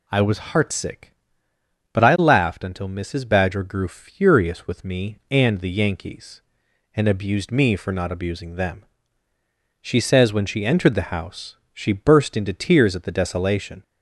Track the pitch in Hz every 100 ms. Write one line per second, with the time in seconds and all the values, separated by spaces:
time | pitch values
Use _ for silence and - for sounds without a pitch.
0 | _ 101 104 107 - 165 - - - -
1 | - _ _ _ _ _ _ _ _ -
2 | 117 175 160 117 85 - 92 92 98 98
3 | 98 139 120 104 95 98 95 98 92 -
4 | - _ 190 143 85 82 - 92 95 90
5 | 101 104 _ 139 123 101 92 92 104 95
6 | - - - - _ _ _ _ _ -
7 | 107 95 98 101 92 123 135 101 - 95
8 | 87 90 87 82 82 87 90 85 _ _
9 | _ _ _ _ _ _ _ _ - 120
10 | - 135 120 104 101 110 104 175 160 98
11 | 85 101 87 - - _ _ - - 101
12 | - 151 - - 98 87 - 170 107 90
13 | - 90 90 87 95 101 - 92 _ _